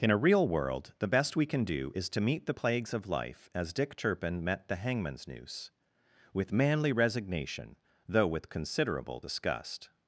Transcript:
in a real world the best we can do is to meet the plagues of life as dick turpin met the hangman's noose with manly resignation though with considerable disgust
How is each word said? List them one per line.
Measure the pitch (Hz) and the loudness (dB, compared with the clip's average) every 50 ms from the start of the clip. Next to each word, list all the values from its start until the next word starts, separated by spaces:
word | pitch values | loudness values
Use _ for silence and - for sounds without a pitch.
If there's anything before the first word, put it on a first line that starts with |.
in | - 110 | 6 4
a | 104 | 4
real | 104 120 175 202 202 170 | 6 6 6 6 6 4
world | 90 82 78 69 65 64 67 - - - | 4 2 0 0 0 -4 -4 -6 -12 -4
the | _ 107 | _ 0
best | 98 107 127 143 - - | 2 4 2 2 2 0
we | 156 151 | 0 0
can | 147 - 135 113 | 2 2 0 0
do | 87 82 69 67 69 - | 0 0 -2 -2 -4 -4
is | 92 92 - | -4 -6 -2
to | - - | -2 0
meet | 101 117 151 - - | 0 0 0 0 -2
the | - | -6
plagues | 143 - - 120 120 120 117 - | -6 -2 0 0 0 0 -2 -4
of | - 110 92 98 | -6 -6 -2 -2
life | 82 65 58 62 62 - - - _ | -2 -2 -2 -6 -10 -16 -20 -8 _
as | 90 87 82 | -4 -4 -2
dick | 82 - 139 143 - | -2 -2 -2 -2 -4
turpin | - - 113 92 - 95 85 87 87 82 | -2 -2 -2 0 0 -2 -4 -4 -2 -2
met | 90 95 90 - - | -2 -2 -4 -4 -6
the | 98 | -6
hangman's | 90 98 127 127 117 90 73 65 60 - | -4 -2 -2 -2 -2 -4 -4 -6 -8 -12
noose | - 64 58 62 - - - - - _ _ _ _ _ _ _ _ _ _ - _ _ | -12 -12 -12 -12 -14 -14 -14 -14 -16 _ _ _ _ _ _ _ _ _ _ -20 _ _
with | 95 95 - | -2 0 2
manly | 101 113 135 143 151 151 151 147 | 2 4 4 4 4 2 2 2
resignation | 127 113 117 117 104 120 104 95 90 80 69 - - - 60 55 - _ _ _ _ _ _ | 4 4 4 4 2 -2 -4 -2 -2 -4 -2 -4 -8 -10 -12 -14 -18 _ _ _ _ _ _
though | - 90 110 104 | 2 4 4 6
with | 85 80 78 - - | 6 2 -2 -4 -4
considerable | - 90 78 - - - 156 120 80 67 60 - 62 | -6 -4 -4 -2 0 0 0 0 0 -4 -4 -6 -8
disgust | 60 - 71 - - - 87 67 57 - - - - - - _ _ _ | -8 -8 -8 -10 -4 -2 -2 -2 -2 -6 -12 -14 -16 -16 -20 _ _ _